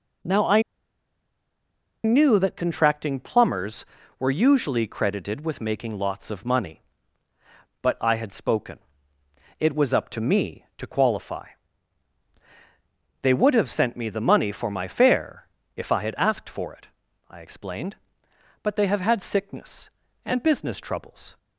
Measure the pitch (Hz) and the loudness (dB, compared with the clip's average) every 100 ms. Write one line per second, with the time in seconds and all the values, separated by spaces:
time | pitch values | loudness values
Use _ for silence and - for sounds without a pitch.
0 | _ _ - 196 156 214 - _ _ _ | _ _ -2 0 4 2 2 _ _ _
1 | _ _ _ _ _ _ _ _ _ _ | _ _ _ _ _ _ _ _ _ _
2 | 220 247 302 208 180 - 170 - 151 147 | 0 4 4 4 2 0 -4 2 2 2
3 | 147 135 - 240 214 98 98 - - - | -4 -4 0 4 4 2 -4 -8 -14 -20
4 | - _ 131 143 254 277 - 123 110 - | -20 _ -2 2 4 4 2 -2 -2 0
5 | 104 98 101 117 160 - 110 107 113 104 | 0 0 -6 -4 -6 -4 -4 -4 -4 -4
6 | 98 95 - 101 120 127 90 78 _ _ | -4 -4 -8 -8 0 0 -2 -12 _ _
7 | _ _ _ _ _ - _ _ 127 - | _ _ _ _ _ -20 _ _ -2 0
8 | 113 113 110 - - 110 - 82 _ _ | 0 0 -4 -6 -2 -2 -4 -18 _ _
9 | _ _ _ _ _ _ 156 147 135 117 | _ _ _ _ _ _ -2 2 2 2
10 | - - 113 196 98 78 _ - 127 - | 0 -4 0 0 0 -8 _ -14 -6 2
11 | 131 104 - 82 85 _ _ _ _ _ | 2 2 -6 -10 -10 _ _ _ _ _
12 | _ _ _ _ _ - _ _ _ _ | _ _ _ _ _ -20 _ _ _ _
13 | _ _ 131 131 254 247 131 - 123 117 | _ _ 0 4 4 4 0 0 -2 -2
14 | 113 101 123 208 107 - 110 98 92 - | -6 -2 2 2 2 -4 -6 -4 -6 4
15 | 254 117 80 - _ _ _ - - 107 | 4 4 -2 -18 _ _ _ -12 -2 -2
16 | 107 - 180 208 - - 85 - - _ | -2 -2 -2 -2 -10 -8 -8 -10 -20 _
17 | _ _ _ 90 82 - 98 92 175 - | _ _ _ -18 -16 -12 -8 -6 -6 -10
18 | _ _ _ _ _ _ 214 208 196 196 | _ _ _ _ _ _ -6 0 0 0
19 | 185 233 - 196 - 127 - - - _ | 0 0 0 -2 -2 -14 -12 -18 -18 _
20 | _ _ - 123 320 302 135 101 - 87 | _ _ -4 0 2 0 -2 -6 -6 -6
21 | - - - - _ | -6 -16 -16 -16 _